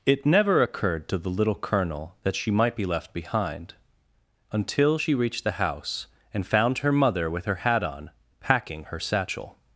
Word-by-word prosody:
It 140 0 +3
never 195 +5 +6
occurred 80 -6 -1
to 95 - 0
the 90 +2 -6
Little 110 +3 +1
Colonel 85 -5 -2
that 95 - 0
she 110 - -1
might 115 +3 +3
be 105 -4 -2
left 85 -2 -4
behind, - - -4 0.8
until 145 +9 +2
she 155 -1 +1
reached 120 -2 -1
the 105 - 0
house 80 -6 -3 0.3
and 100 -3 -3
found 115 +5 +3
her 145 0 +2
mother 110 - +3
with 85 +4 -5
her 100 -2 0
hat 115 +2 +2
on, 70 0 -6 0.3
packing 80 -1 0
her - - -9
satchel. - - -3
105 Hz, 180 wpm, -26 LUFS, 90-125 Hz, 0.8 s, never